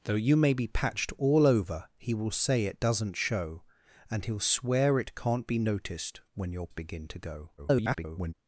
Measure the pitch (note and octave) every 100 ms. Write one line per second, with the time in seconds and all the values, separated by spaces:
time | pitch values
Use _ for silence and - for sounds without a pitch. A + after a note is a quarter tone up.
0 | - G#2+ A#2 D3+ D3 B2+ A#2 - A#2+ -
1 | - - C#3 D#3 D3 A#2 F2 E2 - _
2 | A#2+ A2+ A2 - - B2+ G2+ - A#2 A2+
3 | G#2+ F2 - G#2+ D#2+ E2 - _ _ -
4 | - A2 G2 G#2+ - - B2 B2+ C#3 C3+
5 | - - A#2+ B2 - A#2 A2 G2+ - E2+
6 | - - _ - F2+ F2 F2 - E2 E2
7 | D2+ - E2+ D2+ D2+ - C#2+ C3 A2 B2
8 | D#2+ D#2+ E2+ -